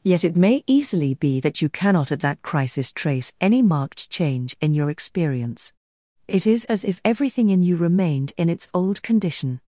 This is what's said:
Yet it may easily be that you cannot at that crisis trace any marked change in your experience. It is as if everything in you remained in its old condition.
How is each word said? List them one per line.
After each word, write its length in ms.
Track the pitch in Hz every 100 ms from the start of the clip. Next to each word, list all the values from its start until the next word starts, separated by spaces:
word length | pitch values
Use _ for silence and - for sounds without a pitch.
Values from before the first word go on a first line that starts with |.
Yet 200 | 190 175
it 120 | 175
may 280 | 170 190 269
easily 480 | - 269 285 180 139
be 260 | 135 147 131
that 200 | 147 -
you 80 | 151
cannot 420 | - 202 185 139
at 100 | 147
that 200 | 143 147
crisis 500 | - 151 131 - 127
trace 420 | - 156 131 - _
any 220 | 190 247
marked 480 | 226 151 135 - -
change 460 | - 156 127 123 -
in 140 | 151
your 160 | 151 147
experience. 880 | 151 - 190 160 127 120 113 - _ _ _ _ _ -
It 200 | 196 220
is 180 | 226
as 220 | - 214
if 160 | - 180
everything 460 | - - 277 - 214
in 140 | 190
you 120 | 180
remained 560 | 175 170 185 180 139 139 -
in 120 | 170
its 200 | 170 -
old 300 | 180 185 202
condition. 560 | - 226 190 - 131 127 _